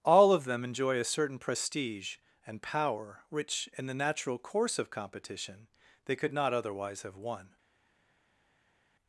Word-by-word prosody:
All 195 +5 +11
of 180 -7 +5
them 125 -1 -1
enjoy 130 +1 +1
a - - +2
certain 145 +1 +1
prestige 120 -5 -2 0.3
and 110 -1 -12
power 110 -10 -2
which, 150 -1 -2
in 135 - -6
the 130 - -5
natural 140 -2 -1
course 225 +3 0
of - - -2
competition, 100 +3 -9 0.4
they 135 - 0
could 150 +1 -1
not 140 -4 +2
otherwise 100 -4 -4
have 95 - -12
won. 100 -3 -8
125 Hz, 145 wpm, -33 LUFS, 110-150 Hz, 0.4 s, All